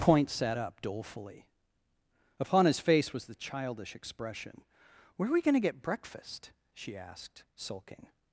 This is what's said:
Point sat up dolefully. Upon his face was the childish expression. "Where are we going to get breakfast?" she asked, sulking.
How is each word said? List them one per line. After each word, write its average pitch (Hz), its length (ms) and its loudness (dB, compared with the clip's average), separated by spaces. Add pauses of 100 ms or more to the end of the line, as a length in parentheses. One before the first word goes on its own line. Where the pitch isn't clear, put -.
Point 147 280 6
sat 117 280 -4
up 113 260 -8
dolefully. 101 680 -10 (880)
Upon 180 280 6
his 147 120 6
face 156 340 4
was - 140 -8
the 117 80 -14
childish 123 640 -8
expression. - 680 -12 (540)
"Where 190 120 -2
are 269 40 0
we 339 100 4
going 294 120 4
to 269 60 4
get 156 220 -2
breakfast?" - 680 -10 (200)
she - 240 -12
asked, 90 460 -16 (140)
sulking. - 520 -12 (240)